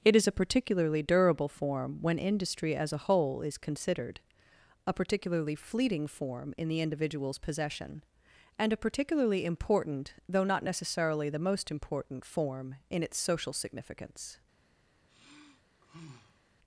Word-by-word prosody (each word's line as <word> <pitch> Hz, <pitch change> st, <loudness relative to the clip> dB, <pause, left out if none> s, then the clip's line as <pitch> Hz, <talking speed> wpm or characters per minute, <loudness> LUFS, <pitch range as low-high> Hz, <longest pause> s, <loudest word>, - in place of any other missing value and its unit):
It 220 Hz, +1 st, +9 dB
is 220 Hz, -2 st, +9 dB
a 205 Hz, -, +5 dB
particularly 185 Hz, -6 st, +2 dB
durable 170 Hz, -3 st, +6 dB
form 140 Hz, -1 st, -3 dB
when 165 Hz, 0 st, +2 dB
industry 180 Hz, -5 st, 0 dB
as 155 Hz, -1 st, -1 dB
a 150 Hz, -2 st, -5 dB
whole 170 Hz, -9 st, +4 dB
is 150 Hz, -2 st, -4 dB
considered, 150 Hz, -3 st, -3 dB, 0.7 s
a 185 Hz, -, +2 dB
particularly 180 Hz, -5 st, 0 dB
fleeting 190 Hz, -, 0 dB
form 135 Hz, -1 st, -7 dB
in 165 Hz, -, -3 dB
the 160 Hz, 0 st, 0 dB
individual's 155 Hz, -3 st, -2 dB
possession, 150 Hz, -, -5 dB, 0.5 s
and 220 Hz, +1 st, +3 dB
a -, -, 0 dB
particularly 245 Hz, -, +1 dB
important, 160 Hz, -5 st, 0 dB
though 190 Hz, +1 st, +3 dB
not 190 Hz, -1 st, +2 dB
necessarily 165 Hz, -4 st, 0 dB
the 150 Hz, +1 st, -4 dB
most 190 Hz, +3 st, 0 dB
important, 145 Hz, -3 st, -6 dB
form 130 Hz, -5 st, -4 dB
in 175 Hz, -3 st, -1 dB
its -, -, -2 dB
social 170 Hz, -3 st, 0 dB
significance. -, -, -8 dB
160 Hz, 130 wpm, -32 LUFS, 145-190 Hz, 0.7 s, It